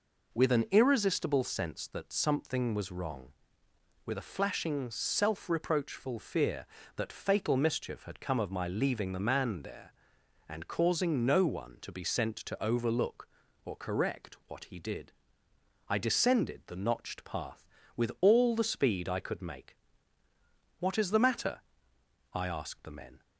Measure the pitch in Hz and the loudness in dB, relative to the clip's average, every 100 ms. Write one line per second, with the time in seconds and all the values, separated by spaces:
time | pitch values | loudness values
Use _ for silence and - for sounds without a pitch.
0 | _ _ _ - 127 120 110 202 254 269 | _ _ _ 2 4 4 6 6 6 4
1 | 196 - 151 135 123 - 85 - - 87 | 2 0 0 0 0 -4 -4 -6 -8 -8
2 | - - 156 147 - 127 123 104 95 90 | -6 -2 2 2 0 -2 0 0 -2 -4
3 | 85 69 65 - _ _ _ _ _ _ | -4 -6 -12 -20 _ _ _ _ _ _
4 | - 98 - - 196 - 165 143 123 - | -6 -6 -6 -2 -2 0 -2 -2 -4 -4
5 | - - 208 202 - 165 - 156 - - | -4 0 0 0 -2 -4 0 -2 -2 -10
6 | 135 117 - 165 127 69 - - - - | -6 -8 -4 0 2 0 -10 -20 -12 -6
7 | 98 - - 202 - 131 156 - - 78 | -6 -4 0 2 2 2 2 0 -6 -10
8 | - - - 127 95 92 90 98 135 113 | -10 -10 -2 0 0 -2 -2 0 0 0
9 | 95 92 107 135 127 90 69 113 - _ | -2 0 0 2 0 -4 -8 -14 -18 _
10 | _ _ _ _ - 156 - - 170 175 | _ _ _ _ -12 -10 -6 0 2 2
11 | 175 143 120 156 175 87 62 62 - 90 | 0 2 4 4 2 -2 -8 -12 -10 -6
12 | 87 - 113 110 - - 107 120 117 117 | -2 0 0 -4 -8 -4 0 2 2 0
13 | 104 - - _ _ _ - 82 - 107 | 0 -4 -20 _ _ _ -12 -8 -4 0
14 | 180 - - - _ - - 90 107 90 | 0 -2 -14 -20 _ -14 -12 -10 -6 -6
15 | - _ _ _ _ _ _ _ _ 101 | -8 _ _ _ _ _ _ _ _ 0
16 | 110 - 240 254 113 67 - 90 104 120 | 0 2 4 4 2 -4 -10 -2 0 0
17 | - - - 95 69 - _ - - - | -4 -14 -6 -4 -4 -10 _ -20 -14 -2
18 | 117 - 196 233 247 226 226 - 131 95 | -2 4 6 6 4 2 -2 2 2 2
19 | 90 92 - 82 87 67 - _ _ _ | 0 -2 -2 -6 -6 -8 -14 _ _ _
20 | _ _ _ _ _ _ _ _ 180 220 | _ _ _ _ _ _ _ _ -2 0
21 | 185 214 254 - - - _ _ _ _ | 2 4 4 2 -4 -4 _ _ _ _
22 | _ _ _ 90 90 80 76 - - 76 | _ _ _ -4 -2 -2 -6 -10 -12 -12
23 | 65 76 _ | -14 -18 _